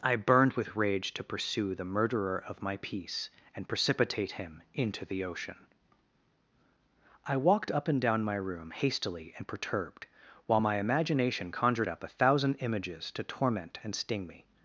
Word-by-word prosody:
I 130 -1 +5
burned 130 +4 +6
with 120 -4 -3
rage 100 -3 +1
to - - -5
pursue 100 -4 -2
the 95 - -7
murderer 100 0 0
of - - -10
my 100 -1 -3
peace - - -5 0.3
and - - -9
precipitate - - +1
him 80 0 -10
into 110 -7 -2
the 95 -1 -4
ocean. 90 -2 -8 1.6
I 140 - 0
walked 185 +10 +4
up 145 0 -1
and 140 -5 +2
down 110 -3 +3
my 105 -1 -1
room 90 -5 -6
hastily 85 - -2
and - - -10
perturbed, - - -5 0.4
while 110 -1 +5
my 105 -1 +2
imagination 125 - +1
conjured 120 -4 +2
up 85 -2 -7
a - - -7
thousand 135 +2 +4
images 95 -9 -4
to - - -5
torment 110 -11 -2
and 105 -2 -7
sting 100 -5 -3
me. 80 - -19
110 Hz, 165 wpm, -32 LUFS, 95-125 Hz, 1.6 s, burned